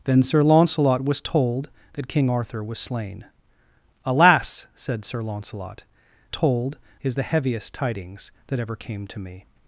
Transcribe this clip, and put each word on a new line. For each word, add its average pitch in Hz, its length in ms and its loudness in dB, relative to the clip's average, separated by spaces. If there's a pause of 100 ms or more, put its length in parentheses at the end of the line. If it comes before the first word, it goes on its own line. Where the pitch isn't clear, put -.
Then 131 180 6
Sir 151 180 4
Launcelot 147 640 4
was 139 160 -2
told 131 480 0 (240)
that 131 140 -6
King 139 220 2
Arthur 120 340 -4
was 113 160 -8
slain. 101 460 -6 (800)
"Alas!" 151 720 4
said 110 300 -6
Sir 117 160 -6
Launcelot, 104 640 -8 (460)
"told 127 480 0 (240)
is 127 140 -2
the 127 80 -2
heaviest 127 500 -2
tidings 101 580 -8 (180)
that 127 100 -2
ever 110 180 -6
came 101 300 -8
to - 120 -12
me." 92 300 -12 (180)